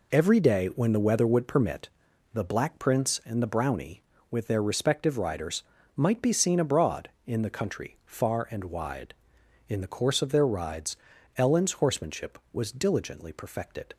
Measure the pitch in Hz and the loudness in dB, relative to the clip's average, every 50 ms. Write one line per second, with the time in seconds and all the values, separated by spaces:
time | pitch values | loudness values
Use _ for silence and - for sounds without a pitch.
0 | _ _ - 147 156 190 226 226 165 131 104 92 92 95 - - 120 113 107 107 | _ _ 2 4 6 6 4 6 6 6 4 4 0 -2 0 0 2 2 2 4
1 | 104 110 113 110 117 113 120 120 123 - - 147 117 90 - - - - _ _ | 4 4 4 4 4 4 4 2 2 2 0 0 0 0 -2 -6 -12 -18 _ _
2 | _ _ _ _ _ _ - 110 98 90 101 110 135 160 _ _ - 135 131 131 | _ _ _ _ _ _ -6 -6 -4 -2 0 0 0 -2 _ _ 0 2 2 2
3 | 135 - - - _ - 113 120 120 107 113 113 123 139 120 82 67 - 90 - | 0 -2 -4 -6 _ -4 -2 -2 -2 0 0 0 2 2 0 -2 -4 -10 -14 -20
4 | _ _ _ _ _ _ - 120 110 - 113 110 104 104 101 - - 151 147 - | _ _ _ _ _ _ -6 -6 -2 0 0 0 2 0 -2 0 2 0 0 2
5 | - 160 139 117 92 82 78 76 78 - - - _ _ _ _ _ _ _ - | -2 -2 -2 0 -4 -4 -4 -6 -6 -8 -8 -8 _ _ _ _ _ _ _ 0
6 | 139 180 226 - - 247 214 - - 180 175 175 165 143 139 160 165 131 - 139 | 2 2 2 0 0 -2 0 2 2 2 2 2 2 2 4 4 4 2 0 -4
7 | - - _ _ _ - 117 113 110 104 - - 117 95 - - - - - _ | -12 -16 _ _ _ -4 -2 -2 -2 -2 -4 -6 -6 -6 -6 -10 -12 -14 -16 _
8 | _ _ - - 123 110 117 117 117 - 117 101 95 87 85 85 80 71 67 67 | _ _ -4 -2 0 0 0 -2 -4 -6 -8 -8 -8 -6 -8 -6 -6 -6 -8 -10
9 | - _ - _ _ _ _ _ _ _ _ _ _ _ 110 98 92 - - - | -12 _ -20 _ _ _ _ _ _ _ _ _ _ _ -6 -6 -4 -8 -4 0
10 | 123 131 143 - 151 135 143 147 147 131 107 90 85 80 78 82 76 - - _ | 0 0 2 0 -2 2 2 2 4 2 2 -2 -4 -6 -6 -8 -8 -10 -12 _
11 | _ _ - - _ _ _ - 127 131 156 170 185 175 - - 156 135 - - | _ _ -20 -20 _ _ _ 0 2 4 4 2 2 -2 0 0 0 0 0 -2
12 | - 78 - - - - _ - _ _ - - 117 - - 135 - 202 180 113 | -8 -10 -10 -10 -12 -12 _ -18 _ _ -6 -6 -6 -6 -4 -2 0 0 0 0
13 | 92 - 82 80 85 82 78 - - - - 101 90 _ _ - - _ - | -2 -6 -14 -12 -14 -14 -14 -14 -16 -10 -10 -10 -10 _ _ -14 -14 _ -16